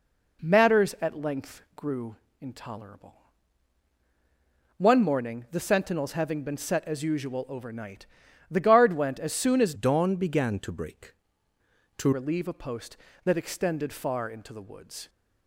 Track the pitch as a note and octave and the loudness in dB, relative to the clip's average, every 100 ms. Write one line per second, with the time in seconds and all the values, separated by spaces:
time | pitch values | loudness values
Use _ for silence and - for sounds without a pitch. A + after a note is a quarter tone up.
0 | _ _ _ _ D#3 G3+ A3+ A3 F#3+ - | _ _ _ _ 4 6 8 6 4 0
1 | D#3+ D3+ D3 C#3 - - _ - D3 B2+ | -6 -4 -4 -4 -8 -20 _ -10 -6 -4
2 | A#2 G#2+ _ _ C3+ - - G#2+ G2+ G2+ | -6 -14 _ _ -16 -14 -14 -12 -14 -20
3 | F#2+ _ _ _ _ _ _ _ _ _ | -20 _ _ _ _ _ _ _ _ _
4 | _ _ _ _ _ _ _ _ G3 B3+ | _ _ _ _ _ _ _ _ 4 6
5 | F#3 C3+ A#2+ A#2 A#2+ E3+ - G3 F#3 E3 | 4 2 -2 -10 -8 -8 0 0 0 -4
6 | C#3 E3 D#3 D#3 C#3 C#3+ - E3 D#3+ D3 | -4 -4 -4 -4 -6 -8 -2 -4 -2 -4
7 | D#3 D3+ C3 B2+ C3 C3+ A#2+ A#2 G#2 G2 | -2 -2 -4 -8 -8 -10 -10 -12 -12 -14
8 | - _ _ _ _ F3+ G#3 A3+ A#3+ D#3 | -20 _ _ _ _ 0 6 8 8 4
9 | C#3 C3 D#3 - B3+ B3+ G#3 C#3 B2+ D3+ | -2 -2 -6 -2 0 2 2 2 2 2
10 | F3+ F#3+ F#3 D3 B2 G2+ - E2 D#2 _ | 2 0 0 0 0 -2 -6 -10 -10 _
11 | - _ _ _ _ _ _ _ _ - | -20 _ _ _ _ _ _ _ _ -2
12 | C#3+ C3+ C3+ F3 F3 E3 C#3 A#2 - - | 0 0 -2 -4 -4 -8 -8 -10 -12 -20
13 | - _ F#3 E3 - - F3 D#3 C#3+ - | -20 _ -2 -2 -4 -4 -4 -2 -6 -6
14 | C#3+ B2+ A2+ A2+ - A2 G2 G#2 - - | -4 -4 -6 -10 -14 -16 -16 -20 -18 -18
15 | - _ _ _ | -18 _ _ _